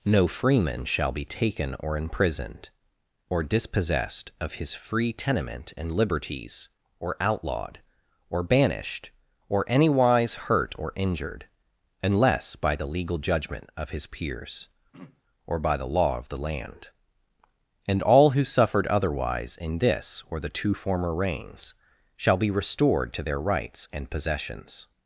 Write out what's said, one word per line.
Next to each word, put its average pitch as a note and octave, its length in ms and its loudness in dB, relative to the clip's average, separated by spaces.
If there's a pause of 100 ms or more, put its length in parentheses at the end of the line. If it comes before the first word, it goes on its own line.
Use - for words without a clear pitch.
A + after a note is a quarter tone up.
No G2+ 220 6
freeman F2+ 580 2
shall C#2 260 0
be C#2 140 -6
taken D#2+ 540 -2
or D#2 160 -4
imprisoned, D#2+ 760 -2 (580)
or E2+ 140 0
dispossessed D#2+ 880 -2 (100)
of D#2 120 -6
his - 200 -4
free A2+ 400 -4
tenement C2+ 640 -4
and E2 140 -4
liberties, E2 800 -2 (300)
or F2 200 -4
outlawed, D2+ 600 -2 (460)
or F2 140 -2
banished, F2 680 0 (360)
or G2+ 220 0
anywise B2+ 800 4
hurt F#2+ 320 2
or D#2 160 -6
injured, F2+ 500 -2 (560)
unless G2+ 540 2
by D2+ 200 0
the C#2+ 120 -6
legal E2+ 320 -2
judgment D#2+ 580 -2
of D2 140 -8
his D#2 160 -6
peers, - 600 -8 (760)
or E2 120 -2
by D2+ 200 0
the B1+ 100 -6
law C#2+ 300 2
of B1 100 -10
the C#2 80 -6
land; C#2+ 540 -8 (1000)
and G2 140 2
all C3+ 280 8
who C3+ 140 2
suffered A2 440 4
otherwise C2 680 0
in E2 220 -4
this - 500 0
or D#2+ 100 -6
the D2+ 120 -6
two G2+ 240 0
former F2 400 -2
reigns, G2 580 -2 (420)
shall G2 220 4
be G#2 140 2
restored G2 640 2
to - 80 -6
their C#2+ 180 -2
rights D#2+ 500 -2
and C#2 200 -8
possessions. C#2+ 760 -4 (180)